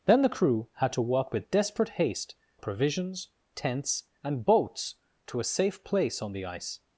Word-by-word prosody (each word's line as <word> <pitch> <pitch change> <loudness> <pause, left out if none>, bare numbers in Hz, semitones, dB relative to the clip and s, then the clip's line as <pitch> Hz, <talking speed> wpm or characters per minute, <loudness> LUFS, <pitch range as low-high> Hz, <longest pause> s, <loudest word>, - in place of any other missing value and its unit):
Then 225 +8 +8
the 265 - +6
crew 115 - +2
had 130 - +1
to 125 - +1
work 130 +3 +1
with - - -4
desperate 210 +2 +1
haste - - -1 0.2
provisions, 180 - -2 0.3
tents, 140 0 -1 0.2
and 140 -6 -3
boats - - +3 0.3
to 125 - -4
a - - -3
safe 190 - +1
place 195 - 0
on 105 -2 -5
the 95 -1 -6
ice. 90 -1 -7
140 Hz, 170 wpm, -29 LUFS, 120-190 Hz, 0.3 s, Then